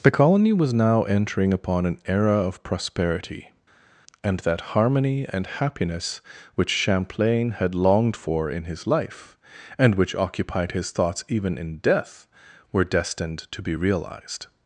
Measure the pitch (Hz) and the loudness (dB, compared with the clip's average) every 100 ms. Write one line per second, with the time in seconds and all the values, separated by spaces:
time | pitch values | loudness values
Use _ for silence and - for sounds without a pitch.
0 | 139 - 143 202 220 208 147 117 113 113 | 6 6 4 6 4 2 2 2 4 2
1 | - 101 104 - 95 95 - 90 87 85 | 2 0 0 0 2 2 0 0 0 -4
2 | - 98 107 104 92 - - 90 - - | -2 0 2 2 0 -6 -6 -6 -4 -2
3 | 85 85 - 85 - _ _ _ _ _ | -2 -2 -6 -14 -16 _ _ _ _ _
4 | - _ 104 92 - 85 - 107 117 139 | -20 _ -4 -2 -2 -4 0 2 2 2
5 | 135 135 135 95 92 - 139 - 85 85 | 0 -2 -4 -6 -6 -4 -4 -2 -4 -4
6 | - - - - - - 90 - - 95 | -8 -10 -18 -20 -8 -2 -2 0 0 0
7 | 95 - 107 117 120 104 90 90 92 101 | 0 0 0 2 -2 -2 -2 2 4 4
8 | 117 104 - 80 78 80 82 80 110 156 | 2 -2 -4 -2 -2 -6 -8 -8 -2 -2
9 | 98 - - _ - - - - 127 95 | -2 -12 -20 _ -20 -20 -18 2 4 6
10 | 90 92 92 - 90 95 87 92 87 - | 2 2 -2 -2 -4 -2 -2 -4 -4 0
11 | 87 90 - 113 95 82 82 78 117 - | 0 -2 -4 -2 -2 -4 -6 -2 0 0
12 | - - _ _ - - _ 98 87 90 | -2 -20 _ _ -20 -20 _ 0 2 0
13 | 78 - 82 80 - - 92 78 92 92 | -2 -6 -6 -8 -12 -10 -6 0 0 0
14 | - - - - - _ | -4 -14 -14 -16 -16 _